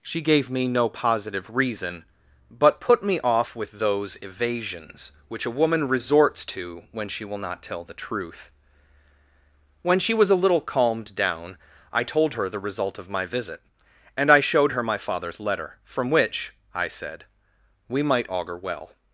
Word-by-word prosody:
She 165 - -5
gave 150 -4 +4
me 130 0 -1
no 120 -2 +2
positive 105 -3 -2
reason, 105 -11 -1 0.4
but 145 +5 +4
put 240 -4 +5
me 195 -4 +1
off 120 -1 +1
with 115 - -7
those 100 -2 -1
evasions 100 -7 -5 0.2
which 115 - -6
a 120 - -2
woman 155 +3 +2
resorts 130 +3 +4
to 85 -1 -8
when 110 -2 -6
she 105 - -6
will 105 0 -7
not 95 -3 -7
tell 85 - -7
the - - -16
truth. - - -8 1.3
When 180 +1 +4
she 190 +5 +2
was 215 -3 +5
a 195 - +7
little 180 -3 +4
calmed 115 -6 0
down, 90 -2 -2 0.4
I 115 +1 +3
told 155 +4 +1
her 95 - -2
the 105 +1 -6
result 100 -1 -4
of 95 - -13
my 95 -1 -2
visit, 125 +3 -5 0.6
and 140 +2 +6
I 145 - +11
showed 145 +1 +4
her 125 -1 -1
my 110 -3 -1
father's - - -6
letter, - - -4
from - - -4
which, - - +2 0.2
I - - -1
said, - - -8 0.6
we 135 +5 0
might 130 -5 +2
augur 90 -1 -4
well. - - -8
115 Hz, 170 wpm, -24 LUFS, 100-145 Hz, 1.3 s, I